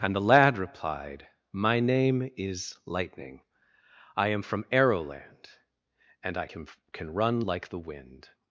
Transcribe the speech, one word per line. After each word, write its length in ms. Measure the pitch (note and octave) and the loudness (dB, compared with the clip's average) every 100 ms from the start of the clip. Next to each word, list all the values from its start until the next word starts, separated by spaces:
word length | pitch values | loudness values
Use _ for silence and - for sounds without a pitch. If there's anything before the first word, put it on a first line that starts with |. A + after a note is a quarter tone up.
And 120 | G2 | 0
the 120 | G2 G2+ | 0 8
lad 300 | C3+ C#3 A2 | 8 8 4
replied, 680 | F#2 - D#2+ D2 C#2+ C#2+ - _ _ | -8 -6 -6 -6 -10 -14 -18 _ _
"My 280 | F#2+ A2 A#2 | 0 2 2
name 520 | A#2+ C3 C3 C3 B2+ | 2 2 2 0 -4
is 440 | - G2 F#2 - - - | -6 -6 -6 -10 -16 -8
Lightning; 560 | F2 F2+ - C2+ C2+ _ _ _ _ _ - - - | -6 -6 -10 -16 -16 _ _ _ _ _ -20 -8 -2
I 120 | G#2 | 0
am 120 | G#2 | 0
from 220 | - G2+ - | -2 -6 0
Arrowland, 880 | B2+ C3+ F#2+ D2+ C#2+ - - - - _ _ _ _ _ _ | 4 4 2 -2 -10 -16 -20 -20 -20 _ _ _ _ _ _
and 160 | F#2 F2+ | -6 -6
I 80 | |
can 240 | E2+ - D2+ - _ | -6 -10 -16 -20 _
can 200 | - E2 | -12 -6
run 280 | E2+ A2+ A#2+ | 0 0 2
like 300 | G#2 F2+ - | 0 -2 -6
the 100 | F2+ | -10
wind." 500 | E2 D2 B1+ C2 - _ _ | -10 -14 -16 -20 -20 _ _